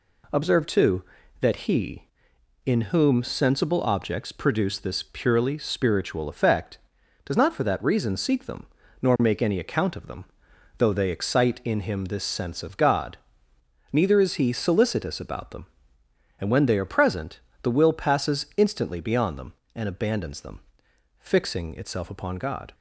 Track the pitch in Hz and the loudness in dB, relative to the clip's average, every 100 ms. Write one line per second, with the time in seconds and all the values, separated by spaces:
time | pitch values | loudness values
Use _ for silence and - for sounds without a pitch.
0 | _ _ _ 147 165 180 147 - 135 90 | _ _ _ -2 2 2 2 4 4 2
1 | - - _ - 123 104 - 143 90 - | -4 -20 _ 0 0 0 0 0 -2 -10
2 | _ _ _ _ _ _ - 120 107 170 | _ _ _ _ _ _ 0 0 2 4
3 | 147 123 123 - 135 135 151 175 - 98 | 4 4 0 0 2 2 0 0 0 -2
4 | - 85 - - 147 107 95 - 92 - | -2 -6 -6 -2 0 0 -2 -2 -6 -6
5 | - - 123 117 123 147 - - 123 101 | -10 -2 2 2 2 -4 -8 0 2 2
6 | 92 80 76 - 185 90 - - _ _ | 0 -6 -6 0 2 2 -2 -20 _ _
7 | _ _ - 147 302 - 107 92 113 214 | _ _ -2 2 2 0 -2 0 2 0
8 | 123 123 - 262 - - - _ _ - | 0 -2 0 -2 -2 -12 -14 _ _ -2
9 | 127 123 113 104 110 95 85 - 185 - | 2 4 4 4 0 0 -2 -2 -2 -2
10 | - 64 - _ _ - - - 113 98 | -12 -14 -14 _ _ -20 -20 0 2 2
11 | 95 80 - 131 123 - 120 107 95 101 | 0 -2 0 2 2 0 -4 -4 -2 -4
12 | 95 101 - - 90 82 85 - 151 92 | -4 -6 -6 -6 -6 -8 -12 0 2 2
13 | 64 - _ _ _ _ _ _ _ 147 | -4 -14 _ _ _ _ _ _ _ 0
14 | 190 202 190 - 131 90 - 170 240 - | 4 4 4 0 -2 0 0 2 2 0
15 | 82 - - 65 - - - _ _ _ | -4 -10 -8 -8 -8 -14 -16 _ _ _
16 | _ _ _ _ 98 127 135 104 95 - | _ _ _ _ 0 2 4 2 2 2
17 | 285 95 80 - _ _ 127 123 160 160 | 2 2 -10 -14 _ _ -2 4 2 2
18 | 147 139 - 143 - - 208 - 92 85 | 0 0 0 -4 -4 2 2 2 -4 -4
19 | 82 120 104 69 65 - _ - 104 90 | -2 0 0 -4 -12 -18 _ -8 -6 -4
20 | 107 107 82 69 - 50 _ _ _ _ | -2 -2 -6 -10 -14 -16 _ _ _ _
21 | _ _ - 185 - 90 82 - - 92 | _ _ 0 0 0 -6 -6 -10 -10 -8
22 | 82 - 90 90 131 113 - _ | -8 -8 -6 -6 -6 -8 -12 _